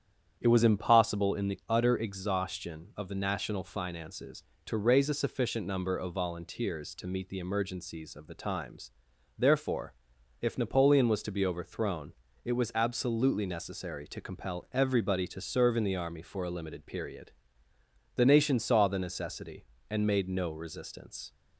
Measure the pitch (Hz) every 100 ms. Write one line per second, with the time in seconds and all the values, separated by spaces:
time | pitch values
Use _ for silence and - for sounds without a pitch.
0 | _ _ _ _ 117 120 113 104 - 117
1 | 110 104 101 92 98 98 - 113 120 123
2 | 107 95 95 92 95 - - 80 85 -
3 | 95 98 98 101 - 101 92 104 90 85
4 | 80 - 67 - _ _ - 110 107 131
5 | 139 147 139 - 120 113 95 95 92 87
6 | 90 90 90 85 87 - 110 80 76 -
7 | 92 95 92 95 90 101 98 92 - 82
8 | 76 78 78 82 104 92 62 53 - _
9 | _ _ _ - 127 147 - 78 - _
10 | _ _ _ _ 117 - 113 135 139 143
11 | 120 107 - 98 95 87 85 - 107 85
12 | 73 - _ _ 120 123 120 113 120 120
13 | 127 117 131 104 98 85 - 87 90 76
14 | 73 - - 92 98 90 - 123 135 127
15 | 101 92 92 - - 127 123 117 104 92
16 | 85 85 - 98 90 87 80 73 - 92
17 | 76 69 - _ _ _ _ _ _ _
18 | _ - 123 147 147 127 - 117 98 95
19 | 90 - 85 - 82 80 - _ _ 107
20 | 104 101 92 92 87 78 80 87 - -
21 | - - - _ _